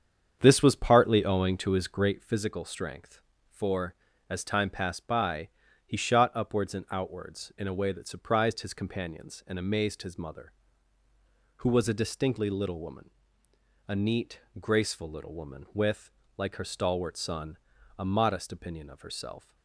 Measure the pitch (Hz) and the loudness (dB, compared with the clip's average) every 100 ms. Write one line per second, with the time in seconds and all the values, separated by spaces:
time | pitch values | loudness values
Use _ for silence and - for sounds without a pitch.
0 | _ _ _ _ - 135 143 - - 120 | _ _ _ _ 8 10 6 4 8 8
1 | - 110 95 95 92 92 - 95 87 - | 8 4 4 2 2 0 0 0 0 0
2 | 101 98 - 113 104 90 80 - 87 67 | 0 0 -4 -2 -2 -6 -10 -8 -8 -10
3 | - - _ _ _ - 101 92 90 _ | -18 -20 _ _ _ -4 -2 0 -2 _
4 | _ _ _ 95 - 101 98 - 92 - | _ _ _ -8 -2 0 0 -2 -4 -4
5 | - 117 98 78 80 _ _ _ _ 101 | -2 0 0 -4 -10 _ _ _ _ -6
6 | - 120 123 117 107 107 98 98 - 95 | 2 4 4 2 -4 -2 -2 -6 -6 -6
7 | 92 90 87 82 - - 98 92 98 87 | -6 -10 -14 -16 -16 -8 -6 -2 -2 -4
8 | - - - 110 113 - - - 95 101 | -12 -16 0 2 2 -2 -10 -8 -8 -6
9 | 87 80 - - - 92 92 107 107 - | -8 -10 -16 -20 -10 -6 -2 0 -2 -4
10 | 95 85 80 - - _ _ _ _ _ | -12 -10 -10 -12 -18 _ _ _ _ _
11 | _ _ _ _ _ _ 127 120 117 104 | _ _ _ _ _ _ 2 4 2 -2
12 | 110 - 135 110 104 98 98 82 80 65 | -2 0 -2 0 -2 -2 -4 -4 -10 -12
13 | - _ _ _ _ _ _ _ - 101 | -20 _ _ _ _ _ _ _ -6 0
14 | 104 117 - - _ 98 - 110 107 - | 0 0 -4 -14 _ -12 2 2 2 -6
15 | 80 76 73 80 73 67 - 104 104 107 | -10 -10 -10 -12 -12 -14 -10 0 0 0
16 | - _ _ - 98 - 95 - 95 90 | -10 _ _ -6 -6 -6 -10 -2 -2 0
17 | 85 - - 82 78 - _ _ - - | -4 -6 -6 -6 -8 -14 _ _ -20 -8
18 | 95 101 110 92 - 87 90 82 71 - | -2 2 2 0 -8 -10 -10 -12 -14 -16
19 | - - - - _ _ | -14 -12 -10 -14 _ _